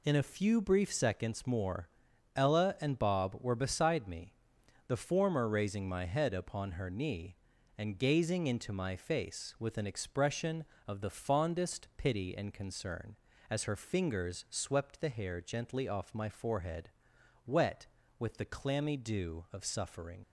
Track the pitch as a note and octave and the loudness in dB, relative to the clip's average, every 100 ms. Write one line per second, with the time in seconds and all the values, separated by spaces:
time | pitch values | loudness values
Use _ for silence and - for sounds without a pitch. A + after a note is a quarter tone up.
0 | D3+ D3 C3+ - G3+ A3+ G3 F#3+ G3 - | 4 2 2 0 4 4 6 4 4 2
1 | A#2+ - A2+ A2 - A#2+ F#2+ F2+ F2 _ | 2 2 -2 -2 0 0 2 -2 -6 _
2 | _ _ _ - C3+ D#3+ F#3+ - D3+ C3 | _ _ _ 2 6 6 4 2 -2 2
3 | G#2+ G2 F#2 - B2 A#2+ C3 - D#3+ E3 | 4 4 2 0 -2 0 0 2 2 2
4 | G2+ E2 - _ _ _ _ _ - B2 | -2 -10 -10 _ _ _ _ _ -4 -4
5 | - F3+ G3 D#3 A2+ G#2 G#2 G#2+ F#2+ F2+ | 2 4 4 4 4 4 2 0 -2 -2
6 | F2+ B2 C#3+ F#2 - G#2 G2 E2 F#2 F#2+ | -2 0 0 0 -4 -4 -4 -4 -4 -2
7 | D3+ G2+ F#2+ - _ _ _ - G#2+ F#2 | -2 -2 -8 -14 _ _ _ -6 -4 2
8 | B2+ D#3+ E3 F3+ D#3 A#2 - G2 F#2 F#2 | 4 4 4 2 2 0 -2 -2 -2 -4
9 | - D3+ F#2 - - - A2+ A2 G2+ - | -2 -2 -2 -8 -12 -6 -4 -2 -4 -4
10 | - - C#3+ - D#3+ D#3+ D#3+ - - G2+ | -4 2 2 2 -4 -4 -8 -14 -8 -4
11 | G2+ - - C#3+ E3 E3+ F3+ - - - | -4 -6 0 2 2 0 -2 -4 -12 -2
12 | C#3+ G#2+ F#2 - G2+ - G2 - G2 E2 | 0 0 -2 -4 -8 -6 -8 -6 -6 -6
13 | G#2 G#2+ _ - - G#2+ - G2+ - F3+ | -8 -16 _ -20 -6 -2 -2 -4 -2 0
14 | F3 G#2 F2 F2 - - - C#3 C#3 - | 2 0 -2 -6 -8 -6 0 0 0 -6
15 | D#3 A2+ F#2+ F2 - A#2 A#2 C3 B2 G2+ | -4 -2 -4 -4 -4 -6 -2 -2 -2 -2
16 | - A2 G#2+ - A#2 G#2+ E2+ D#2+ - _ | -4 -4 -6 -4 -2 -2 -2 -6 -8 _
17 | _ _ - _ - D3+ A#2+ - - _ | _ _ -20 _ 0 2 2 -2 -18 _
18 | _ _ A2+ - A2 - C#3 C#3 D3 C#3+ | _ _ -6 -4 -6 -4 0 0 0 -2
19 | A2 G#2 F2 E2 E2 G2 - - F2+ - | -2 -2 -2 -6 -10 -8 -6 -4 -4 -6
20 | E2+ F2+ - | -12 -12 -16